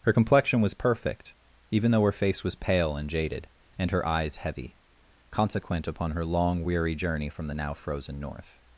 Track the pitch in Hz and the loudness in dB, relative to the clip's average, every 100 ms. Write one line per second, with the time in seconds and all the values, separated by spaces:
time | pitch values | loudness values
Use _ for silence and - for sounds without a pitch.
0 | - 113 110 139 - 123 104 - 127 113 | 4 4 6 6 6 2 2 0 0 0
1 | - - - - _ _ _ 110 117 113 | -4 -8 -18 -20 _ _ _ 0 4 4
2 | 104 - 98 - 92 - - 92 82 73 | 4 2 0 0 -4 -4 0 2 2 -2
3 | 73 82 78 62 - _ _ - 90 92 | -2 -2 -2 -4 -12 _ _ -4 0 0
4 | - 80 80 - 80 73 62 _ _ _ | 0 0 -2 -4 -6 -8 -12 _ _ _
5 | _ _ _ - 107 101 - 87 80 80 | _ _ _ -2 0 -2 -4 -4 -4 -4
6 | 82 78 82 87 87 87 85 87 82 78 | -4 -2 0 2 2 0 0 0 0 -2
7 | 85 78 73 - 78 73 73 73 - 71 | -2 -2 -4 -6 -6 -4 -6 -6 -6 -8
8 | 69 71 71 - - - _ | -8 -10 -10 -12 -18 -20 _